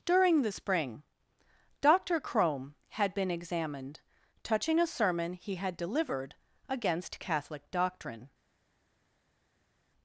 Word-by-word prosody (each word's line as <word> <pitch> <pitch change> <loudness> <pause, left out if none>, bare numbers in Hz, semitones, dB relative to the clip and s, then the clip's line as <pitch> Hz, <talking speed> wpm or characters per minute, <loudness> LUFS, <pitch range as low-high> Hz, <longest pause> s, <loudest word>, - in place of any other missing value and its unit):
During 355 -3 +6
the 220 -5 0
spring 160 - -2 0.8
Doctor 330 +2 +5
Crome 145 - 0 0.2
had 200 -3 0
been 190 -2 -1
examined 160 -5 -4 0.5
touching 320 +9 +2
a 340 - +5
sermon 180 - 0
he 185 +1 -6
had 185 -1 -3
delivered 175 - -2 0.3
against 190 -10 -2
Catholic 150 -3 -4
doctrine. 180 -10 -3
180 Hz, 100 wpm, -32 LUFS, 155-230 Hz, 0.8 s, During